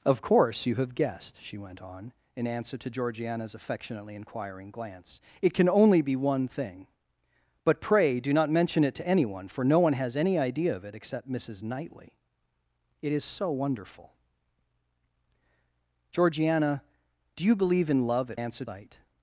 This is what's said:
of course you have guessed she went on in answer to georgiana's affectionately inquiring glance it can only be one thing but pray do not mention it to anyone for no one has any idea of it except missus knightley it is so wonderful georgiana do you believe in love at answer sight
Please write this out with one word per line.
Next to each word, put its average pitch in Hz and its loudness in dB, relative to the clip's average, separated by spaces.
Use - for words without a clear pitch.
of 135 2
course 151 2
you 120 0
have 123 -4
guessed - -4
she - -14
went 92 -14
on 92 -14
in 120 -4
answer 117 -6
to 123 -8
georgiana's 117 -6
affectionately 104 -10
inquiring 101 -10
glance 104 -14
it 185 2
can 180 4
only 202 8
be 135 0
one 131 0
thing 95 -8
but - 2
pray 160 4
do 135 0
not 151 4
mention 165 4
it 135 2
to - -6
anyone 104 0
for 131 -4
no 151 6
one 156 4
has 123 -4
any 175 2
idea 139 0
of 92 -10
it 104 -12
except 120 -10
missus 113 -6
knightley 127 -10
it 147 -2
is 147 0
so - -4
wonderful 127 -4
georgiana 156 2
do 156 -8
you 214 4
believe 180 2
in 131 4
love 123 -2
at 120 -8
answer 120 -6
sight 101 -14